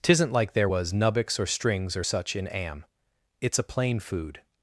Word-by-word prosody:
'Tisn't 170 Hz, -2 st, +6 dB
like 115 Hz, -6 st, +1 dB
there 105 Hz, -3 st, +4 dB
was 90 Hz, -3 st, 0 dB
nubbicks 110 Hz, +2 st, +2 dB
or 100 Hz, -, 0 dB
strings 95 Hz, -3 st, 0 dB
or 90 Hz, -, -3 dB
such 90 Hz, +2 st, -1 dB
in 95 Hz, 0 st, -5 dB
'am. 80 Hz, -6 st, -6 dB, 0.6 s
It's -, -, +1 dB
a -, -, +1 dB
plain 125 Hz, -3 st, -1 dB
food. 85 Hz, -6 st, -7 dB
100 Hz, 195 wpm, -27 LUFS, 90-115 Hz, 0.6 s, Tisn't